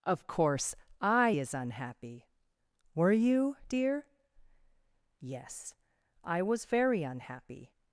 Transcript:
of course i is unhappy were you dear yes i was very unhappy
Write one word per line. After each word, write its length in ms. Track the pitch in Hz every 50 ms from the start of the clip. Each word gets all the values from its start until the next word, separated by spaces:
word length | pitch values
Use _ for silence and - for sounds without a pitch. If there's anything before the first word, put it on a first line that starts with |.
| _
of 220 | - 185 - -
course 480 | - - - 160 147 143 135 - - - - - _ - _
i 300 | - 202 226 247 240 233
is 260 | 208 147 135 - -
unhappy 720 | 135 127 123 110 113 135 123 117 _ - 117 120 120 _ _ _ _ _ _ _ _ _ _ _ _ _ _ _
were 180 | 156 165 185
you 440 | 214 226 233 247 254 262 269 277 277 - - -
dear 380 | 254 254 262 269 277 294 - _ _ _ _ _ _ - - - - _ _ _ _ _ _ _ _ _ _ _ _ _
yes 540 | 135 127 135 123 - - - - - - - _ _ _ _ _ _ _ _ _
i 200 | - - 170 175
was 220 | 185 208 233 233 -
very 380 | - 240 240 254 262 247 190
unhappy 720 | 151 131 127 127 - - 127 131 _ - 123 139 127 _ _ _ _ _